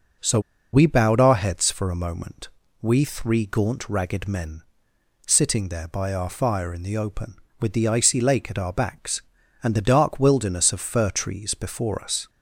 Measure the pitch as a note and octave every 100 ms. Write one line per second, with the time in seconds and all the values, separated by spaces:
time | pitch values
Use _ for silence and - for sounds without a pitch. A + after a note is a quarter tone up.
0 | _ _ - A2+ - _ _ C3 D#3 B2+
1 | A2 A2+ C3 A2+ G2 E2+ - - F#2+ F2
2 | F2 F2 - - - _ _ _ A2 B2
3 | D3+ - A#2 A2+ G#2 A2+ G#2 B2 - G2+
4 | F2+ F#2+ F#2+ G2 D#2+ D#2 _ _ _ _
5 | _ _ - - D3 A#2 F#2 E2 E2 G2
6 | F#2+ F#2+ F2+ - C3 G2+ F2 F2 F#2 G#2+
7 | G#2+ - A2 - _ _ A2+ A#2 A2 A#2+
8 | - C3 B2 B2+ - G2+ F#2 F#2+ G#2+ -
9 | - - _ _ _ _ A#2+ A2 G2 C3+
10 | D3+ - C3+ C3+ G#2+ F2 - F#2+ - B2
11 | G#2 - - G2 G#2+ - - - A#2 -
12 | - - - _